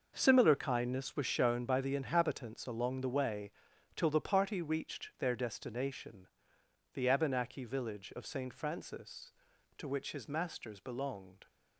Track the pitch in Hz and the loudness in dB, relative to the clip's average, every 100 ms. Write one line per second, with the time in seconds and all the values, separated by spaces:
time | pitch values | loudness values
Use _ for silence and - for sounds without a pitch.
0 | _ - - 262 196 139 - 120 123 131 | _ 4 8 8 8 6 4 0 2 -2
1 | - - 127 - 123 120 120 131 135 139 | -2 -4 -2 4 4 4 0 0 2 -2
2 | 117 170 165 135 120 110 - 113 123 131 | 2 2 2 0 -8 -8 -6 -2 0 0
3 | 127 135 131 104 104 _ _ _ _ - | -2 0 0 -2 -8 _ _ _ _ -2
4 | 160 147 - 190 196 196 151 160 - - | 2 2 4 2 2 -2 -2 -4 -4 -10
5 | - _ 131 117 120 - 127 113 139 - | -12 _ -2 0 -2 -4 -6 -4 -4 -4
6 | 113 107 90 _ _ _ _ _ _ - | -14 -16 -20 _ _ _ _ _ _ 0
7 | 123 135 147 127 120 - 117 131 117 104 | 2 4 2 0 -2 -6 -4 -2 -2 -6
8 | - - - - 127 - 151 175 - - | -8 -10 -6 -6 -6 -4 -4 -4 -8 -10
9 | 107 - - _ _ _ _ - 147 135 | -10 -16 -18 _ _ _ _ -10 -4 -4
10 | - 143 113 147 175 - 113 101 131 120 | -4 -8 -4 -4 -4 -6 -12 -10 -8 -4
11 | 139 101 92 98 - _ _ | -4 -6 -12 -20 -20 _ _